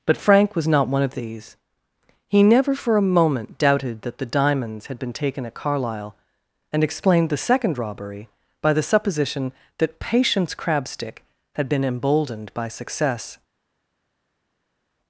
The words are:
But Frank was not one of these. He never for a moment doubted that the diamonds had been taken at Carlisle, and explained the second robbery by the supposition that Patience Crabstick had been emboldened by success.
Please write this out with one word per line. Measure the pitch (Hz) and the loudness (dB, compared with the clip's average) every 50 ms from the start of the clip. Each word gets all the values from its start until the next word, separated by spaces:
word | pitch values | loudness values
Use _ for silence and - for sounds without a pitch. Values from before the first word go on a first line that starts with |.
| _ | _
But | - 156 | 0 -2
Frank | - - - 202 196 208 202 - | 2 4 6 6 6 6 2 0
was | 175 147 | -2 0
not | 160 156 143 131 | 2 2 2 2
one | 117 135 139 139 | 2 0 0 0
of | 131 - | -2 -2
these. | 139 120 110 113 110 104 - - _ _ _ _ _ _ _ _ _ _ _ _ _ _ | -6 -8 -8 -10 -12 -14 -18 -20 _ _ _ _ _ _ _ _ _ _ _ _ _ _
He | _ - 202 202 | _ 4 6 8
never | 208 226 254 269 285 269 | 8 6 6 4 2 -2
for | - - 233 220 | -2 0 0 2
a | 208 196 | 2 2
moment | 190 180 175 165 160 143 120 107 - - | 4 4 4 4 4 2 -2 -4 -8 -4
doubted | _ 151 143 139 139 127 123 117 107 - | _ 4 4 4 4 0 -4 -8 -6 -8
that | 123 - | -8 -6
the | - 135 | -6 -8
diamonds | 120 - 143 139 143 143 135 123 110 110 107 - | -2 0 2 2 2 2 0 -2 -6 -8 -10 -10
had | - 131 | -10 -8
been | 117 127 123 120 | -8 -6 -8 -6
taken | - 147 139 135 143 127 | -4 -4 -4 -4 -4 -8
at | 117 _ | -8 _
Carlisle, | - - 147 143 139 127 117 110 107 104 107 - _ _ _ _ _ _ _ _ _ _ _ - | -6 -4 -4 -2 -2 -2 -4 -4 -6 -8 -10 -12 _ _ _ _ _ _ _ _ _ _ _ 0
and | 156 156 | 0 0
explained | 151 - - - 196 180 170 165 151 | 0 -2 0 2 4 4 4 2 2
the | 151 | -2
second | 135 - - 240 269 - 196 147 | -2 2 0 0 2 2 -2 -2
robbery | 120 117 107 104 113 101 101 101 101 107 _ _ _ _ _ _ _ | -2 -4 -6 -6 -8 -10 -10 -10 -12 -14 _ _ _ _ _ _ _
by | - 151 | 0 0
the | 151 151 147 | 2 2 2
supposition | - 226 208 - 220 160 151 143 - - 143 135 127 _ _ _ _ _ - | 2 2 2 2 0 -2 -2 -4 -4 -2 -4 -6 -6 _ _ _ _ _ -2
that | 160 156 - _ | -2 -2 -2 _
Patience | - - - 247 254 - - 202 180 - - | -6 -2 0 0 0 2 0 -2 -2 -2 -6
Crabstick | - - 175 156 147 131 - - - 113 110 - - _ _ _ _ _ _ _ | -6 -4 -2 -2 -2 -4 -6 -10 -10 -12 -12 -12 -16 _ _ _ _ _ _ _
had | - 143 123 | -6 -4 -2
been | 147 135 135 | -2 -2 0
emboldened | 131 123 123 113 139 147 156 151 127 117 107 110 101 _ | -2 -4 -2 0 0 2 2 0 -2 -6 -10 -12 -10 _
by | 120 117 | -8 -8
success. | 113 - - 123 - - - 156 139 123 113 - - - _ _ _ _ _ _ _ _ _ _ _ _ _ _ _ _ _ _ _ _ _ _ _ _ _ _ _ _ _ _ _ _ _ _ | -6 -8 -12 -10 -10 -4 -2 -2 -2 -2 -4 -8 -12 -14 _ _ _ _ _ _ _ _ _ _ _ _ _ _ _ _ _ _ _ _ _ _ _ _ _ _ _ _ _ _ _ _ _ _